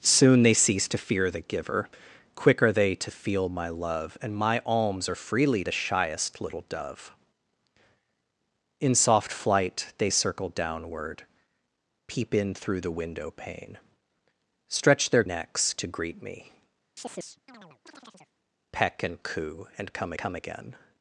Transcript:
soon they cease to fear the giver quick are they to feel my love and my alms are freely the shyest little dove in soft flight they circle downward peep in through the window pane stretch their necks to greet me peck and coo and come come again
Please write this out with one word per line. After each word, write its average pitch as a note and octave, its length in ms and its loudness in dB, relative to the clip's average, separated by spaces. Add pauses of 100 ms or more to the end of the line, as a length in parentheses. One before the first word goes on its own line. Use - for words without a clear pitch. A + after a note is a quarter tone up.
soon C3 400 8
they A#2 140 8
cease - 340 2
to - 80 -2
fear F#2+ 320 0
the E2+ 120 -6
giver F#2 460 -4 (460)
quick - 300 4
are A2+ 80 6
they G2 240 2
to - 160 -10
feel F#2+ 380 -2
my F2 200 -6
love E2 500 -6
and G#2+ 160 -8
my A2 300 0
alms G#2+ 420 0
are F2+ 80 -4
freely A#2+ 480 0
the F2 80 -2
shyest E2+ 680 -2
little - 300 -8
dove C#2+ 460 -10 (1600)
in C3 160 2
soft A2+ 380 4
flight - 640 0
they G#2 120 2
circle F#2 400 -2
downward E2 760 -6 (840)
peep - 280 -4
in G2+ 180 2
through F#2 280 -4
the F2 100 -4
window E2 400 -8
pane - 460 -14 (880)
stretch - 420 4
their A#2+ 200 6
necks - 460 -2
to - 120 -6
greet E2 340 -6
me - 300 -14 (2250)
peck - 320 -2
and E2+ 220 -6
coo D#2+ 520 -8
and F#2+ 160 -10
come E2+ 240 -6
come F2+ 200 -8
again - 400 -12 (260)